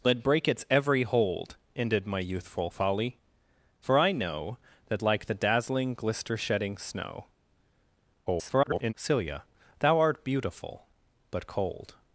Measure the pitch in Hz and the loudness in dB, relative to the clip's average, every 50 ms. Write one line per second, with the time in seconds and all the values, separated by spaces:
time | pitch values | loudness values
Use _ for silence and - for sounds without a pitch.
0 | - 123 123 120 117 135 147 160 - 151 123 - - _ 131 143 139 143 139 131 | 2 2 0 2 2 2 2 2 2 0 -2 -2 0 _ 2 4 4 4 2 2
1 | 127 107 - 120 110 92 87 87 87 - - _ _ _ _ - 120 113 110 101 | 2 2 4 4 4 4 0 -4 -6 -10 -14 _ _ _ _ -4 0 2 2 0
2 | 95 104 98 95 92 90 92 90 - - - - 87 85 - - 95 98 98 101 | 0 0 -2 -2 -2 -2 -4 -6 -6 -6 -4 -4 -4 -4 -2 -2 0 0 0 0
3 | 113 123 - _ _ _ _ _ _ _ _ _ _ _ _ _ - - 131 139 | -2 -4 -6 _ _ _ _ _ _ _ _ _ _ _ _ _ 0 2 4 4
4 | 165 196 196 135 98 87 78 76 76 90 123 _ _ - - _ _ _ 110 98 | 4 4 2 0 -2 -2 -4 -4 -6 -8 -10 _ _ -20 -20 _ _ _ -4 0
5 | 107 107 107 101 - - 107 101 - 101 113 120 120 - 131 131 131 127 120 - | 2 2 2 2 0 -6 -4 0 2 2 2 2 0 0 -2 -2 -2 -2 -4 -2
6 | 117 110 110 - - - 117 110 - - 110 101 104 101 101 95 - - - - | -2 -2 -2 -2 -4 -6 -4 -4 -2 -2 -2 0 0 -4 -6 -8 -12 -10 -8 -8
7 | - - 85 - - _ _ _ _ _ _ _ _ _ _ _ _ _ _ _ | -8 -8 -10 -14 -16 _ _ _ _ _ _ _ _ _ _ _ _ _ _ _
8 | _ _ _ _ _ - 90 82 - - - 135 143 127 107 - 120 113 110 - | _ _ _ _ _ -2 -2 -2 -2 0 2 2 2 4 2 -2 0 -4 -4 -4
9 | - - 151 123 90 76 71 69 - _ _ _ _ _ _ _ - 147 165 160 | -2 0 0 0 0 -4 -6 -8 -12 _ _ _ _ _ _ _ 2 4 4 4
10 | 160 156 151 - _ 131 135 135 117 92 - - - - - - _ _ _ _ | 4 2 2 -2 _ -2 -2 -2 -2 -4 -8 -8 -12 -12 -14 -14 _ _ _ _
11 | _ _ _ _ _ _ - 90 - - - - 98 90 - - 110 - - _ | _ _ _ _ _ _ -6 -6 -6 -4 -2 -2 -2 -2 -4 -8 -14 -18 -20 _
12 | _ _ | _ _